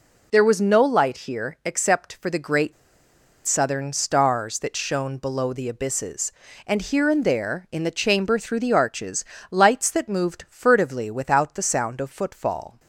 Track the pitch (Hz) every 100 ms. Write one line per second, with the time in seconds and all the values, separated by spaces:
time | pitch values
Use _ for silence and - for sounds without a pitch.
0 | _ _ _ 214 220 190 202 208 277 220
1 | 135 - - 120 117 - 165 - - 180
2 | _ - 180 165 147 147 151 _ _ _
3 | _ _ _ _ - - 135 139 139 143
4 | - 143 135 120 110 - 135 - - 143
5 | 135 135 135 131 127 127 123 117 135 -
6 | 95 73 - _ - - - 208 196 277
7 | 294 302 208 120 101 160 - 160 165 -
8 | 220 196 190 226 - 226 247 196 120 -
9 | 98 98 - - - 185 196 254 - 330
10 | 262 190 180 - - - 247 240 151 131
11 | 107 117 135 139 151 - 185 139 117 131
12 | 135 - 190 - 110 78 - _